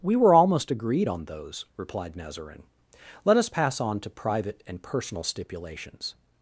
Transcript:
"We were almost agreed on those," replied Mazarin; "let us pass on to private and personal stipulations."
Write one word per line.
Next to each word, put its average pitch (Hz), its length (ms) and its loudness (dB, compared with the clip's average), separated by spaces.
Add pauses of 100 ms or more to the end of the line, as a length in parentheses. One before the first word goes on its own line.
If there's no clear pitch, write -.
"We 196 140 2
were 233 180 8
almost 170 380 6
agreed 120 380 0
on 85 180 -6
those," 76 400 -12 (100)
replied 90 400 -8
Mazarin; 78 460 -14 (640)
"let 214 120 6
us 226 140 2
pass 139 340 0
on 107 200 -2
to 107 80 -12
private 104 580 -4
and 90 140 -12
personal 98 420 -6
stipulations." - 920 -10 (260)